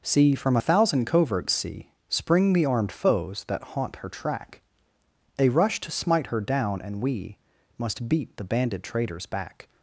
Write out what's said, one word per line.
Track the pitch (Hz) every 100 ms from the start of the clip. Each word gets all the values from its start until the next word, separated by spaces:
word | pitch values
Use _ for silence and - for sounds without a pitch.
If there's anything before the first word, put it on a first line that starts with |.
See, | - 143 147
from | 139 135
a | 123
thousand | - 180 220 135
coverts | 117 170 147 95 -
see, | - 85 85 - _ _
Spring | - - 175 196
the | 180
armed | 143 120 101
foes | - - 107 85 101 -
that | 98
haunt | - - 127 -
her | 95
track; | - - 131 - - _ _ _ _ _ _ _ -
They | 135
rush | 131 208 -
to | -
smite | - - 165 -
her | 113
down, | 104 135 107 98
and | 101 101
we | 131 117 90 - _ _ _ -
Must | 117 - 117
beat | 165 - -
the |
banded | 98 120 127 98
traitors | - 117 117 82 -
back. | 101 92 _ - _